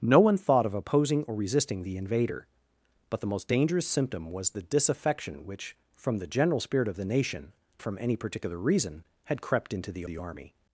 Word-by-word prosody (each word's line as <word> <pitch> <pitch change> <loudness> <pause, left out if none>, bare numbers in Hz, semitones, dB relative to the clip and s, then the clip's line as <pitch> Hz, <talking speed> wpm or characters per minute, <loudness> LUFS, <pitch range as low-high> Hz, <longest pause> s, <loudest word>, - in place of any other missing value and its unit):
No 130 +8 +9
one 210 +1 +8
thought 135 -10 +5
of 105 - -3
opposing 145 +8 +2
or 115 -6 -6
resisting 105 -2 0
the 95 0 -7
invader. 115 +5 -2 0.6
But - - -3
the - - -4
most 100 -2 -4
dangerous 155 +7 +3
symptom 125 - -2
was 95 +1 0
the 100 -2 -9
disaffection 145 - +1
which, 100 +1 -10 0.2
from 110 - -2
the 90 -3 -7
general 145 +3 +2
spirit 130 0 0
of 100 - -4
the 100 - -6
nation, 125 +6 -1 0.3
from 95 - -6
any 120 0 0
particular 105 -6 -6
reason, 95 - 0 0.2
had - - -4
crept - - -1
into 95 +2 -6
the 90 -2 -9
the 85 -2 -9
army. 80 -5 -12
110 Hz, 195 wpm, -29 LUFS, 95-145 Hz, 0.6 s, No